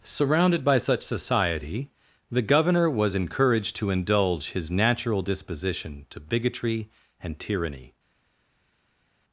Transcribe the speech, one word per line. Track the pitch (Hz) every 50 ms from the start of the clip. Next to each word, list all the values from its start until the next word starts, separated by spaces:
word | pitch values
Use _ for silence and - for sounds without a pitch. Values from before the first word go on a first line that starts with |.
| _
Surrounded | - - - 147 135 151 165 180 180 170 160 131
by | 143 139
such | 123 - - 127 110
society, | - - 120 95 - - 127 110 95 87 85 78 71 73 87 117 139 - _ _ _ _ _ _ _ _
the | 117 127
governor | 110 98 143 151 156 175 175 175 170 165
was | 139 107 107 104 92
encouraged | 98 90 85 - - 135 127 117 113 98 - -
to | - 104 98
indulge | 95 92 90 92 104 104 98 92 87 85 - -
his | - 92 80 80
natural | 87 95 107 120 123 - - 120 107 98
disposition | 92 98 95 - - - 85 73 85 95 87 - - 78 73 71 71
to | _ - -
bigotry | 73 - 117 117 113 123 - - - 117 113 113 104 - _ _ _ _ _ _
and | - - 78
tyranny. | - - - 104 90 85 80 71 65 64 60 _ _ _ _ _ _ _ _ _ _ _ _ _ _ _ _ _ _ _ _ _ _ _ _ _ _ _ _